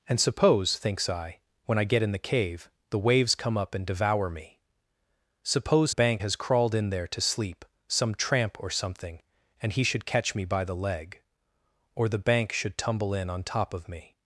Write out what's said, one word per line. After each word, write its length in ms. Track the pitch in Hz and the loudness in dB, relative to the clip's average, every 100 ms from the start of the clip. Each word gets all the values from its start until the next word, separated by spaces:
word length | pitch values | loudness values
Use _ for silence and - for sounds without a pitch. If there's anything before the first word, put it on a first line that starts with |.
| - | 0
And 120 | 123 | 2
suppose, 580 | - - 196 113 92 - | 2 4 6 6 2 -2
thinks 320 | 107 95 - | -4 -4 -4
I, 300 | 87 85 - _ _ | -4 -6 -12 _ _
when 120 | - 107 | 0 0
I 60 | |
get 200 | 104 117 | 4 2
in 80 | 107 | 2
the 80 | 98 | -2
cave, 500 | - 127 92 85 - _ _ | -2 0 0 -6 -14 _ _
the 100 | 107 | 0
waves 360 | 110 127 120 | 4 4 4
come 220 | - 120 110 | 0 0 -2
up 160 | 95 | -2
and 120 | 95 | -4
devour 440 | 92 92 104 107 92 | -4 0 2 2 0
me? 300 | 82 - _ _ _ _ _ _ _ _ _ | -6 -12 _ _ _ _ _ _ _ _ _
Suppose 480 | - 135 - 156 156 | -2 -2 4 4 4
bank 340 | - 120 113 | 4 2 2
has 180 | 104 - | -2 -4
crawled 400 | - 123 120 110 | 2 2 4 2
in 140 | 104 | 0
there 180 | 95 87 | -2 -4
to 140 | - | -4
sleep, 420 | - - 101 - - _ _ | -2 -2 -4 -6 -18 _ _
some 280 | - 117 107 | -2 0 -2
tramp 420 | - 131 110 - | 0 0 0 -4
or 100 | 95 | -6
something, 520 | - 95 90 87 82 _ _ _ _ | -4 -6 -8 -10 -12 _ _ _ _
and 100 | 113 | -4
he 120 | 131 | 0
should 220 | 127 117 - | 0 -2 0
catch 300 | 120 - 107 | 0 0 -4
me 100 | 92 | -2
by 180 | 98 | -2
the 120 | 92 90 | -2 -4
leg? 460 | 98 85 82 - _ _ _ _ _ _ _ - | -4 -4 -8 -20 _ _ _ _ _ _ _ -2
Or 140 | 113 | 0
the 80 | 104 | 2
bank 340 | 120 120 107 | 2 2 2
should 260 | - 104 - | -4 -4 -4
tumble 360 | - 110 101 | -2 0 0
in 160 | 98 90 | -2 -2
on 140 | 90 | -4
top 300 | 92 113 98 | -4 -2 -2
of 140 | 92 - | -4 -10
me? 280 | 82 - _ | -14 -14 _